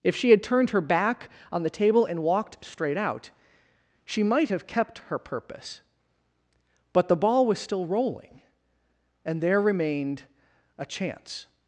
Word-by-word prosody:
If - - +2
she 245 - +3
had 210 -2 +10
turned 250 +1 +2
her 200 -2 +2
back 185 +9 0 0.2
on 175 - -3
the 160 - 0
table 220 +6 +4
and 170 -2 -5
walked 190 +7 -1
straight 150 -3 -4
out, 210 0 -4 0.7
she 215 - -2
might 260 +9 +2
have 185 -7 -4
kept 230 -1 -2
her - - -4
purpose; - - -11 1.1
but 180 0 +3
the 175 - +5
ball 230 +8 +4
was 210 -5 +1
still 190 -3 -4
rolling, 220 +7 -4 0.8
and 160 0 -4
there 190 +4 +3
remained 150 -9 -1 0.5
a - - -8
chance. - - -8
200 Hz, 155 wpm, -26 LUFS, 170-225 Hz, 1.1 s, had